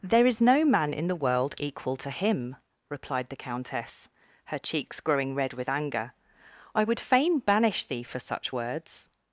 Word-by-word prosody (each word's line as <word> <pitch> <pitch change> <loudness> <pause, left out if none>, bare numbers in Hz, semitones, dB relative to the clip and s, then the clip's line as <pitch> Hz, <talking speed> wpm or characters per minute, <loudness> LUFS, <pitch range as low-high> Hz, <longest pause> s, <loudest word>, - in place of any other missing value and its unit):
'There 230 +6 +6
is 240 -2 +3
no 255 +6 +7
man 155 - +3
in 155 - -3
the 180 -2 -2
world 130 +1 +1
equal 140 -2 -4
to 135 +1 -6
him,' 140 - -1 0.3
replied 130 -3 -4
the 135 - -9
countess, 125 -1 -5 0.4
her - - -4
cheeks - - -1
growing 140 -3 0
red 135 -2 -1
with 125 +1 -5
anger. 135 -4 -2 0.6
'I 215 - +3
would 230 +1 +1
fain 285 +7 +4
banish 220 -3 +3
thee 125 -3 -4
for 125 - -8
such 125 - -4
words. 120 -1 -4
145 Hz, 175 wpm, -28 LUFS, -, 0.6 s, no